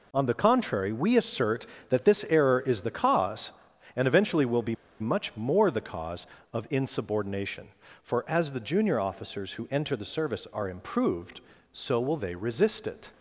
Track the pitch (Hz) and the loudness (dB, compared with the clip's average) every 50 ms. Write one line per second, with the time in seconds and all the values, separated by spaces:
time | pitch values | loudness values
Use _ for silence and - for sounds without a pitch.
0 | _ _ - 135 139 123 120 - - 214 247 254 214 - - 101 95 101 110 113 | _ _ -2 0 2 2 0 4 4 6 6 4 2 0 -2 -2 0 -2 -2 0
1 | 151 220 254 240 - - - - 127 107 113 117 - - - - - - 127 123 | 2 4 4 4 2 0 -2 0 0 0 0 -2 -4 -14 -18 -20 -2 0 0 4
2 | - 208 208 - - - 160 156 143 131 127 127 - 135 123 101 92 113 - - | 6 4 4 4 2 4 4 6 6 6 4 4 4 0 -2 0 -2 -6 -4 0
3 | - 262 269 - 95 95 107 - - - - - - _ _ _ - - - 123 | 2 4 4 4 2 0 -4 -8 -12 -12 -14 -20 -20 _ _ _ -20 -10 -4 0
4 | 131 131 120 185 208 - - 160 135 120 117 120 110 113 113 - _ _ _ _ | 2 4 6 4 4 4 2 2 2 2 2 0 0 -2 -6 -6 _ _ _ _
5 | 107 117 160 208 - - - 107 110 127 156 202 220 185 120 110 - - - 85 | -2 -2 -2 -2 -4 -6 -8 -6 -2 0 2 4 4 4 2 -2 -6 -6 -8 -8
6 | 80 82 87 87 - - - - - _ - 113 107 - 135 135 135 127 - - | -6 -6 -8 -10 -10 -16 -20 -20 -20 _ -6 -6 -4 -2 -2 -2 -2 -2 -4 -6
7 | 113 101 107 107 101 101 98 98 101 95 - - - - _ _ - - - - | -4 -2 -2 -2 -2 -2 -4 -4 -4 -6 -8 -12 -14 -20 _ _ -20 -20 -20 -20
8 | _ - 123 120 - - 151 170 165 143 135 127 107 110 151 202 220 208 151 110 | _ -2 -2 -2 0 0 0 0 0 0 -6 -8 -6 -2 0 0 2 2 2 0
9 | 98 98 92 - 107 - - 104 98 - - - 117 - 135 143 151 - 147 107 | 0 -2 -4 -6 -12 -10 -8 -8 -8 -8 -8 -10 -6 -4 -2 -4 -2 -2 -4 -6
10 | 101 - - 160 156 143 113 - - - - 107 104 95 92 92 - - - 233 | -6 -6 -4 -4 -2 -2 -4 -6 -8 -8 -8 -6 -6 -6 -8 -10 -12 -4 -2 0
11 | 262 190 95 85 87 - - - - - - _ _ _ _ - - - 131 117 | 0 0 -2 -4 -8 -12 -18 -20 -20 -20 -20 _ _ _ _ -12 -4 -2 0 0
12 | 123 135 165 151 104 87 87 87 101 120 110 127 196 220 - - - - 76 - | 0 0 -2 -2 -4 -6 -6 -4 -4 -4 2 2 2 2 2 -4 -8 -8 -8 -8
13 | - - - _ | -18 -20 -20 _